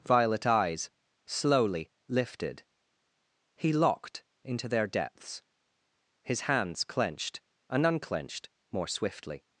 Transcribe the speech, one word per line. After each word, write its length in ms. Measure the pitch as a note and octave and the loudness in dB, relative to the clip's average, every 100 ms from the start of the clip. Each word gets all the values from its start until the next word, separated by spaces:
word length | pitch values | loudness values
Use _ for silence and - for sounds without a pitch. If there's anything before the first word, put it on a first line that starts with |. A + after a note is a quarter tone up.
Violet 400 | - B2 A2+ A2 | 6 4 6 2
eyes 440 | B2 A2+ F#2 E2 - _ _ _ | 4 4 2 -2 -10 _ _ _
slowly 640 | - - D3 C#3 A2 E2+ D#2 _ - | -12 -2 2 4 4 0 -6 _ -2
lifted.... 560 | B2+ A#2+ - D#2 B1 _ _ _ _ _ _ _ _ _ | -2 -2 -4 -6 -6 _ _ _ _ _ _ _ _ _
He 160 | _ E3 | _ 0
locked 500 | D3+ D#3+ - - - _ _ | 4 2 2 -8 -18 _ _
into 240 | B2+ B2 A#2 | -8 -6 0
their 200 | A2+ G#2+ | 0 0
depths.... 540 | G2+ C2 _ - - _ _ _ _ _ _ _ _ | 0 -2 _ -16 -16 _ _ _ _ _ _ _ _
His 180 | - A#2+ | -6 -4
hands 420 | - C3+ F#2 E2 | 0 0 0 -4
clenched, 580 | - - G2+ D2+ - - _ _ _ | -4 0 -2 -2 -8 -10 _ _ _
and 160 | C3 | 0
unclenched 640 | E3 E3 - E2 C2+ - - _ _ | 2 0 -2 -4 -4 -12 -16 _ _
more 160 | G2 E2 | -4 -4
swiftly. 560 | - G#2 - - C#2+ _ _ | -2 -4 -4 -12 -12 _ _